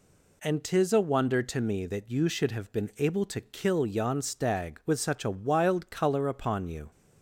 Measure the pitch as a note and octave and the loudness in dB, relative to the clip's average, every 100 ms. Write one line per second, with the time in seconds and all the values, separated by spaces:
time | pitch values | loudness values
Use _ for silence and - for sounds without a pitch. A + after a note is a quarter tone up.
0 | _ _ _ _ D#3 D3+ - F#3 F#3 A3 | _ _ _ _ -2 -2 2 2 4 4
1 | F3 C3+ C3 B2+ B2+ C3+ A2+ G2 F2+ G2+ | 4 2 4 2 0 -2 0 0 -2 -6
2 | A2 B2+ E3 - C3+ A2+ F#2+ A2 G#2 - | -4 0 0 2 -2 -2 -4 -4 -4 -2
3 | D3 F3+ G2+ A2 - - G3 F3 A#2+ G2+ | -2 0 -4 -6 -10 -4 0 2 0 0
4 | A2+ C#3 - - B2+ G2 E2+ D2+ - D3+ | 0 -2 -4 -2 0 0 -4 -6 -2 0
5 | - C#3+ A2+ F#2+ A2+ D#3 F3 F#3 - - | 0 -2 -2 -4 0 2 2 0 -4 -2
6 | D3+ C#3 C#3 C3 B2 G#2 F2 D#2+ D2 _ | 0 2 -2 -2 -2 -2 -4 -8 -10 _
7 | _ _ | _ _